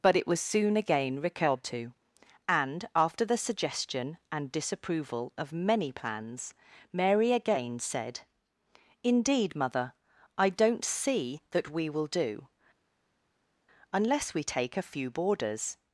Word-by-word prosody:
But 190 Hz, -1 st, +7 dB
it -, -, +4 dB
was 175 Hz, -1 st, +2 dB
soon 210 Hz, 0 st, +3 dB
again 140 Hz, -10 st, +2 dB
recurred 155 Hz, -6 st, +1 dB
to, 120 Hz, 0 st, -6 dB, 0.5 s
and 140 Hz, +6 st, +2 dB
after 165 Hz, +7 st, +4 dB
the 240 Hz, +1 st, +2 dB
suggestion 160 Hz, -, -2 dB
and 145 Hz, -4 st, -4 dB
disapproval 155 Hz, -7 st, -3 dB
of 160 Hz, 0 st, -6 dB
many 180 Hz, -2 st, +2 dB
plans, 115 Hz, 0 st, -7 dB, 0.4 s
Mary 200 Hz, +6 st, +5 dB
again 130 Hz, -, +1 dB
said -, -, -4 dB, 0.8 s
"Indeed, 245 Hz, -4 st, +3 dB
mother, 130 Hz, -3 st, -1 dB, 0.4 s
I 195 Hz, +1 st, +6 dB
don't 220 Hz, +4 st, +3 dB
see 155 Hz, -, 0 dB
that 175 Hz, -, 0 dB
we 160 Hz, +1 st, -2 dB
will 155 Hz, 0 st, -2 dB
do, 150 Hz, -9 st, -2 dB, 1.4 s
unless 225 Hz, +5 st, +2 dB
we 160 Hz, -, 0 dB
take 125 Hz, -1 st, -2 dB
a 190 Hz, -, 0 dB
few 135 Hz, -7 st, -6 dB
boarders." 165 Hz, -, -1 dB
160 Hz, 130 wpm, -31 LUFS, 130-205 Hz, 1.4 s, But